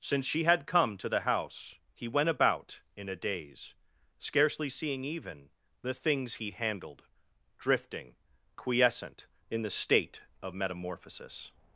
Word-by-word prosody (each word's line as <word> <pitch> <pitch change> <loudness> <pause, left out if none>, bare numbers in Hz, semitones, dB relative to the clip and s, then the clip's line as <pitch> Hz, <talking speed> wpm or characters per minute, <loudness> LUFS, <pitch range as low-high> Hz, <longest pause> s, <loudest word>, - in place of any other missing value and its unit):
Since 140 -2 0
she 160 +4 +1
had 170 -3 +5
come 160 - +3
to - - -5
the - - +1
house - - -2 0.2
he 120 - -7
went 145 +7 +3
about 160 - +2
in 100 -1 -10
a 95 - -4
daze, 80 -7 -6 0.4
scarcely 150 +1 +2
seeing 135 -1 -3
even 90 - -7 0.3
the 130 +1 -1
things 135 -4 0
he 105 -2 -5
handled, 105 - -4 0.6
drifting, - - -1 0.4
quiescent, 125 -1 +2 0.2
in 115 - -1
the 110 - -2
state - - +3 0.2
of 95 -1 -7
metamorphosis. 90 -7 -6
120 Hz, 140 wpm, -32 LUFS, 95-145 Hz, 0.6 s, had